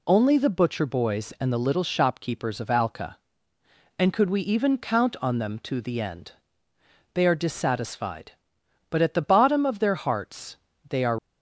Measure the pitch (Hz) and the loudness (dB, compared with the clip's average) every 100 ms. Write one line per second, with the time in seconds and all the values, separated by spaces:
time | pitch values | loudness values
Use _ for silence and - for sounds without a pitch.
0 | - 196 254 294 254 180 170 - 147 131 | 4 4 6 4 2 2 0 2 -2 0
1 | 117 104 110 - 131 120 123 160 180 - | 0 -2 -6 -4 -2 0 0 -2 -2 2
2 | 131 - - 117 117 104 107 120 113 - | 0 0 -8 -6 -6 -6 0 0 0 -4
3 | 80 - _ _ _ _ _ _ _ - | -12 -12 _ _ _ _ _ _ _ 0
4 | 185 - 190 202 190 214 277 262 - 226 | 0 2 0 0 0 0 0 -2 0 0
5 | 247 - 127 120 107 107 - 131 120 117 | 0 -2 -2 -2 -4 -6 -6 -6 -4 -4
6 | 104 85 - _ _ _ _ _ _ _ | -6 -8 -16 _ _ _ _ _ _ _
7 | _ - 180 160 165 - 147 123 113 - | _ 0 2 2 -2 -2 -2 -2 -4 -8
8 | 98 80 - _ _ _ _ _ _ 160 | -8 -8 -18 _ _ _ _ _ _ 0
9 | 160 - - 196 269 294 285 208 208 185 | 0 0 4 4 6 2 0 0 0 0
10 | - 110 95 - - - _ _ _ 135 | -2 -2 -4 -14 -18 -20 _ _ _ -2
11 | 123 113 _ _ | 0 -2 _ _